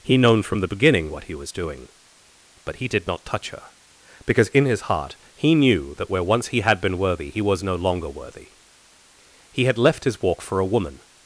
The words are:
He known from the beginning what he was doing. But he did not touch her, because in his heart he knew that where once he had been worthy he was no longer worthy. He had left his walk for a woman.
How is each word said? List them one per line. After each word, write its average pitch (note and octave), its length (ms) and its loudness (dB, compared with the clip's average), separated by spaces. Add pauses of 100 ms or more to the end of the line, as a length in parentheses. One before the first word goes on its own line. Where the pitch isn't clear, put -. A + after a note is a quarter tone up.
He C3 140 4
known A#2 260 6
from A2 160 -2
the F#2 80 0
beginning G2+ 420 2
what D2 160 -10
he E2 100 -10
was C#2+ 160 -12
doing. D2 380 -8 (760)
But - 120 -10
he B2+ 100 -8
did G#2 200 -2
not F2 180 -6
touch - 260 -8
her, - 120 -16 (640)
because A#2 240 2
in C#3 160 4
his A#2+ 160 0
heart D2+ 360 -4 (160)
he D#3 220 2
knew F#2 400 2
that - 140 -8
where F#2 140 0
once A2 240 0
he A#2+ 140 -2
had G2+ 200 2
been F#2 160 -2
worthy F2 320 -2
he G#2+ 120 -4
was G2 220 0
no F#2+ 120 -2
longer F2 340 -2
worthy. B1+ 420 -16 (1000)
He B2+ 140 0
had B2+ 120 2
left C3+ 260 2
his B2 180 -2
walk F2 200 0
for - 180 -4
a F#2+ 60 0
woman. F#2+ 360 -2 (240)